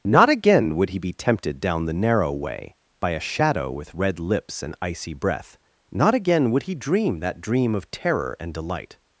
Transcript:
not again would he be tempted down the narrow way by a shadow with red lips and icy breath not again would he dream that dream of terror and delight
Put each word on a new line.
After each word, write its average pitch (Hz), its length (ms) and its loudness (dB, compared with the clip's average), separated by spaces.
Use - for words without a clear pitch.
not 160 260 6
again 196 460 4
would 90 140 2
he 92 100 -4
be 87 140 -4
tempted 85 460 0
down 82 260 0
the 80 80 -2
narrow 98 380 2
way 65 440 -8
by 90 120 0
a 80 80 -2
shadow 107 520 -2
with 73 220 -10
red 90 260 0
lips 87 440 -2
and 78 180 -10
icy 87 320 -6
breath 78 440 -4
not 160 240 2
again 175 340 2
would 123 140 0
he 185 100 -6
dream 147 460 -2
that 87 200 -6
dream 117 360 0
of 98 160 -6
terror 92 480 -2
and 85 140 -8
delight 80 440 -8